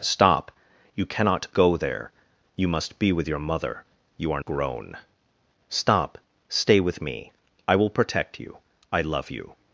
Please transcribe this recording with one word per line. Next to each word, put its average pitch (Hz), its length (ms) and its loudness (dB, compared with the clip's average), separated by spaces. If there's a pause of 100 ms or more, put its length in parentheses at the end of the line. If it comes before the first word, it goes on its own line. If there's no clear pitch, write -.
Stop. - 480 2 (440)
You 98 100 -2
cannot 101 480 0
go 87 240 6
there. 62 340 -6 (440)
You 92 120 0
must 80 320 -4
be 98 140 4
with 82 140 0
your 76 120 -2
mother. 76 460 -4 (320)
You 78 140 -4
are 71 140 -4
grown. 62 520 -6 (720)
Stop. - 500 0 (300)
Stay - 300 4
with 87 220 -2
me. 64 320 -10 (340)
I 92 80 4
will 104 140 4
protect - 500 -2
you. - 180 -14 (340)
I 90 100 0
love 76 300 -4
you. 50 240 -12 (180)